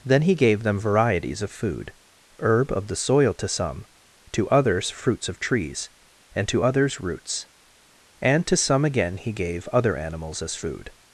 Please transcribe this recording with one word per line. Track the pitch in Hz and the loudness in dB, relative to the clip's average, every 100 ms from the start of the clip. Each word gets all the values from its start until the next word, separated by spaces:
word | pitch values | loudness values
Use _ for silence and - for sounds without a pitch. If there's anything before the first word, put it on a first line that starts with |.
Then | 123 139 | 4 4
he | 160 | 4
gave | 180 120 104 | 4 4 4
them | 110 101 | 2 0
varieties | 107 104 117 90 64 71 | 2 4 4 2 -2 -6
of | 101 | -8
food, | - 107 62 52 - _ _ _ - | -4 -4 -4 -10 -16 _ _ _ -4
herb | 113 113 135 | 2 2 2
of | 98 104 | -4 -4
the | |
soil | - - 135 127 | -6 2 4 4
to | - 101 | 0 -6
some, | - 85 69 - _ _ _ - | -4 -4 -6 -14 _ _ _ -6
to | - 101 | -4 2
others | 139 127 90 - | 4 4 0 -2
fruits | - - 104 - | -2 -2 -2 -6
of | 90 | -8
trees, | - 123 73 67 - _ _ _ _ | -2 -2 -2 -8 -12 _ _ _ _
and | 95 98 | -4 0
to | 120 | 2
others | 120 135 139 - | 2 2 0 -2
roots, | 92 78 - - - _ _ _ _ _ _ _ | -8 -8 -8 -10 -10 _ _ _ _ _ _ _
and | 123 151 - | 0 2 2
to | 180 | 0
some | - 135 151 | 2 2 2
again | 131 87 92 | 0 -2 -4
he | 117 | -6
gave | 104 87 85 - | -4 -4 -4 0
other | 123 117 73 | 0 2 -2
animals | 80 80 80 78 | -6 -8 -10 -8
as | 80 - | -8 -6
food. | 82 50 - - _ | -8 -8 -14 -20 _